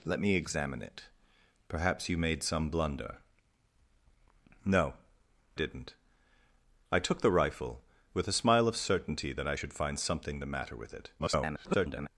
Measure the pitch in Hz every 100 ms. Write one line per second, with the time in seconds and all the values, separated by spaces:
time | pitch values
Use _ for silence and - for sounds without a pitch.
0 | 82 80 101 95 73 80 69 62 50 -
1 | - _ _ _ _ _ _ 82 90 -
2 | - 85 82 80 - 80 78 82 78 69
3 | 55 - _ _ _ _ _ _ _ _
4 | _ _ _ _ _ - 98 95 73 -
5 | _ _ _ _ _ - 78 - - -
6 | _ _ _ _ _ _ _ _ _ 90
7 | - - 117 87 71 - - 60 _ _
8 | _ 92 90 92 117 117 117 110 - 92
9 | - 76 73 67 71 71 71 - 73 71
10 | - 80 76 71 69 67 - 58 58 -
11 | - _ - 76 76 73 - 104 76 69
12 | 71